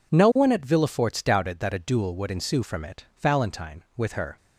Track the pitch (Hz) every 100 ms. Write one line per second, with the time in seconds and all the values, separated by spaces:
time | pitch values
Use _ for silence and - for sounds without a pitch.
0 | _ 156 208 262 277 220 131 165 151 -
1 | 113 - - 104 92 85 101 95 82 123
2 | 95 87 98 92 - 143 - 85 76 -
3 | _ _ 147 143 107 - 80 76 _ -
4 | 113 - 76 - _